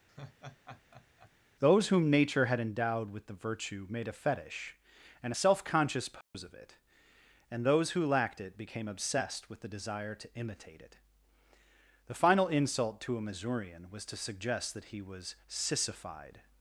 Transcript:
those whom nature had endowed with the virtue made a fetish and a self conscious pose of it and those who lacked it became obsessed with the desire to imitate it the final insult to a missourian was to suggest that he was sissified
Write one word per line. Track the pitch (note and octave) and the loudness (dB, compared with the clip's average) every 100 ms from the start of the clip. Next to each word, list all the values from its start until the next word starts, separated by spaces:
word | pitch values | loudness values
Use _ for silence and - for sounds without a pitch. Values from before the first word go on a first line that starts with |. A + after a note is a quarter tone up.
| _ - C#3+ _ C#3 - - D3+ _ - _ _ - _ _ _ | _ -20 -20 _ -20 -20 -18 -20 _ -20 _ _ -20 _ _ _
those | C#3 G3 G3 | 6 8 8
whom | F#3 D#3 | 6 8
nature | C#3+ C#3+ C#3 | 6 6 4
had | A#2+ B2 | 2 2
endowed | A2+ G#2 A#2 A2+ G#2+ | 0 0 0 0 -4
with | G2+ - | -8 -12
the | |
virtue | G2 A2 A2 - G2 F#2+ | -8 -6 -6 -6 -8 -8
made | A#2 A2 | -6 -6
a | |
fetish | - D3 A#2 D#2 - - - _ - - - | -2 -2 -2 -6 -12 -12 -16 _ -20 -20 -10
and | B2 | -6
a | B2 | 2
self | F#3+ G3 | 4 4
conscious | - D#3+ D3 C3 - | 4 2 4 0 -6
pose | - - F#2+ | -12 -16 -14
of | - | -14
it | - - - _ _ _ _ _ _ _ | -18 -20 -20 _ _ _ _ _ _ _
and | A#2+ | 0
those | A#2+ D#3 D#3+ | 4 4 4
who | F3+ | 0
lacked | D#3 C3+ A2+ - | 2 2 2 -4
it | F#2+ G2 | -12 -10
became | G#2+ A#2 G#2+ | -10 -6 -6
obsessed | G2+ - C#3 G2 - - | -6 -2 -2 -2 -8 -12
with | G#2+ | -14
the | A2 | -10
desire | G#2 A2 G#2 G#2 G#2+ | -8 -6 -6 -8 -10
to | - | -12
imitate | A#2+ A#2 G2 - D#2+ | -10 -10 -10 -16 -18
it | - - _ _ _ _ _ _ _ _ _ _ - | -20 -20 _ _ _ _ _ _ _ _ _ _ -14
the | - | 4
final | E3+ G3 F#3 | 6 6 4
insult | D3+ C#3 - A2+ G#2+ | 4 2 0 -2 -2
to | - A#2+ | -4 -4
a | |
missourian | G#2+ F#2 A2 B2 F#2 E2+ F2+ | -4 -6 -4 -4 -6 -14 -14
was | G2+ - | -14 -12
to | G#2+ | -10
suggest | - G2+ A2+ A2 - | -10 -6 -4 -2 -4
that | G#2+ - | -10 -10
he | G#2 | -12
was | F#2+ F#2+ F#2 - _ | -10 -12 -12 -16 _
sissified | - - D3+ - - F2+ D#2 C#2 - _ _ | -6 -2 -2 -2 -6 -12 -12 -16 -20 _ _